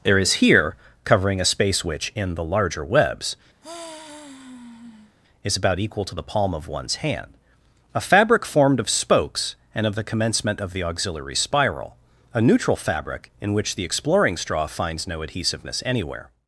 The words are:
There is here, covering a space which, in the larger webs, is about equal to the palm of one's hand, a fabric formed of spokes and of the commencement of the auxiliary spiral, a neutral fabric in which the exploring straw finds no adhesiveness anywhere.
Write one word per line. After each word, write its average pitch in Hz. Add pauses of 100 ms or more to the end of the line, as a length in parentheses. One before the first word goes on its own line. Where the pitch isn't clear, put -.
There 98
is 95
here, 104 (280)
covering 98
a 90
space -
which, 78
in 95
the 85
larger 85
webs, 98 (2000)
is 98
about 95
equal 107
to -
the 85
palm 98
of 78
one's 71
hand, 117 (580)
a 113
fabric 214
formed 139
of 107
spokes - (180)
and 107
of 104
the 110
commencement 110
of 95
the 90
auxiliary 80
spiral, 98 (360)
a 113
neutral 143
fabric 69 (100)
in 101
which 104
the 98
exploring 143
straw 78
finds 82
no 80
adhesiveness 78
anywhere. 85 (180)